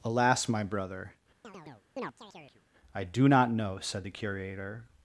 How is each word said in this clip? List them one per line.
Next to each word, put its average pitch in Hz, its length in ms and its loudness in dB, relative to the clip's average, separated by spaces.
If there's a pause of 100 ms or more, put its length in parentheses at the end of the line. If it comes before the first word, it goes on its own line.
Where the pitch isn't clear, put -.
"Alas, 123 460 4
my 110 140 0
brother, 95 500 -8 (1800)
I 98 100 -4
do 120 240 2
not 127 220 8
know," 104 300 -2
said 95 240 -6
the 98 80 -10
Curator. 98 720 -8 (200)